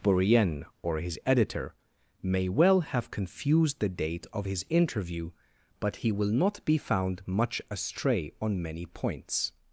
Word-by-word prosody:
Bourrienne, 95 -5 +4 0.2
or 80 -2 -1
his 85 0 -5
editor, 130 -4 +2 0.5
may 95 0 0
well 185 - +6
have 130 -7 -3
confused 145 - +1
the 105 - +1
date 85 -2 -4
of 105 -2 -3
his 95 -2 -3
interview, 95 - 0 0.5
but - - -1
he 115 - 0
will 105 0 0
not 190 - +1
be 155 0 +4
found 95 -8 -1
much 110 +6 0
astray 100 - -1
on 105 -5 -1
many 80 +1 -6
points. 85 - -2
100 Hz, 150 wpm, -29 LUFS, 90-125 Hz, 0.5 s, well